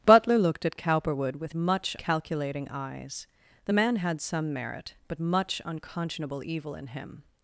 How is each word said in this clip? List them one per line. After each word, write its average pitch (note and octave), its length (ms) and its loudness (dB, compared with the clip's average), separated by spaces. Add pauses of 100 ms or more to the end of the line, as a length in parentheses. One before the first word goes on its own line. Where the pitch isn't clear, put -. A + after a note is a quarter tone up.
Butler A3+ 340 10
looked F3 260 2
at E3 120 0
Cowperwood C#3+ 580 0
with D#3 200 -10
much, F3+ 420 0
calculating D3 760 -2
eyes. C3+ 560 -10 (400)
The G3+ 60 0
man A3 260 4
had E3+ 240 -2
some D#3 320 -4
merit, A#2+ 420 -8 (140)
but D#3 100 -8
much F3 460 -2
unconscionable D#3 800 -6
evil D#3 320 -8
in D3 140 -12
him. C#3 360 -12 (180)